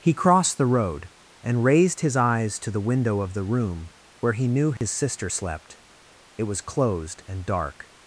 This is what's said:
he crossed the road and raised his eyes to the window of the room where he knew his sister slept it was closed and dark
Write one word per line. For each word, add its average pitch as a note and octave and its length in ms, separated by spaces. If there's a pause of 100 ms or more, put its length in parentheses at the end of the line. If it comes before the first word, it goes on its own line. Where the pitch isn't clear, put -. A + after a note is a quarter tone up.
he E3 140
crossed F3+ 420
the C#3 80
road A2+ 460 (320)
and A#2 200
raised D#3+ 360
his C#3 180
eyes A#2 440
to A2+ 100
the G#2 100
window A2+ 400
of F#2 140
the G2+ 80
room F#2 480 (300)
where A#2 100
he B2 160
knew C#3 240
his A2 180
sister - 380
slept - 540 (580)
it A2 60
was G2+ 180
closed F#2+ 640
and F#2 180
dark E2+ 460 (160)